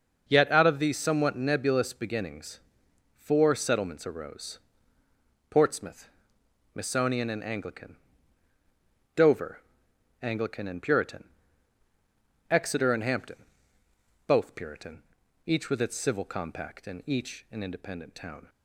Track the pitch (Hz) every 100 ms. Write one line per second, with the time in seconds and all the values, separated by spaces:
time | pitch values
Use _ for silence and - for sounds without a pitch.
0 | _ _ _ 143 143 156 165 139 151 -
1 | - 156 147 123 131 147 135 131 113 -
2 | 110 113 90 73 - - _ _ _ _
3 | _ _ - 151 156 143 - 113 95 78
4 | - 80 73 - - - _ _ _ _
5 | _ _ _ _ _ 147 151 - 92 -
6 | - _ _ _ _ _ _ - - 131
7 | 127 123 117 107 107 110 90 - 92 87
8 | _ _ _ _ _ _ _ _ _ _
9 | _ - 160 120 80 - _ _ _ _
10 | _ _ 120 110 110 - 101 90 - 143
11 | 90 - - _ _ _ _ _ _ _
12 | _ _ _ _ _ 165 - 143 131 117
13 | 113 123 - - - _ _ _ _ _
14 | _ _ - 135 - - 80 73 85 80
15 | _ _ _ _ - 160 - 127 117 -
16 | - 101 90 101 82 - 76 - - 90
17 | - 131 120 - _ 113 95 87 - 87
18 | 80 - 87 71 - _